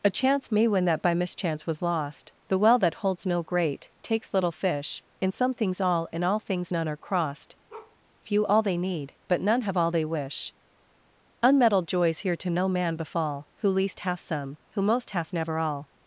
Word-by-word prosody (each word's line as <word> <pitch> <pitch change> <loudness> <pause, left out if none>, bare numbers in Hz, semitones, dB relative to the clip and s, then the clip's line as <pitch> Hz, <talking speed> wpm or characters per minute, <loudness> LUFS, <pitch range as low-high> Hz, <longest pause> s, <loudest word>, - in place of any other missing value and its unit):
A 205 - +6
chance 270 +5 +2
may 215 +2 +4
win 195 -5 +2
that 165 -3 +1
by 175 - +4
mischance 170 -2 -1
was 160 -2 -3
lost; 160 -4 -3
The 190 - +2
well 225 +5 +6
that 180 0 0
holds 190 -2 -1
no 175 -3 0
great, 165 -3 -2
takes 225 -1 -2
little 185 -3 +2
fish; 155 -4 -2 0.2
In 190 0 +1
some 255 +5 0
things 200 -6 -1
all, 175 -3 +1
in 165 +2 -3
all 195 +4 +2
things 185 -4 -3
none 165 -2 -1
are 150 - -3
crossed, 155 -2 -3 0.6
Few 210 0 +1
all 210 +2 +5
they 195 -5 -1
need, 175 -6 -4
but 180 - +3
none 220 +6 +2
have 195 -5 -3
all 170 -1 +3
they 165 -1 +1
wish; 150 -3 -2 0.9
Unmeddled 235 -8 +5
joys 170 -2 +2
here 185 -3 0
to 180 - -4
no 180 +2 +1
man 180 -3 0
befall, 155 -3 -3
Who 205 - +2
least 190 0 0
hath 180 -1 -2
some, 145 -2 -5
who 200 - -2
most 225 +4 +1
hath 170 -3 -3
never 160 -2 -2
all. 150 -3 -3
180 Hz, 200 wpm, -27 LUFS, 165-200 Hz, 0.9 s, A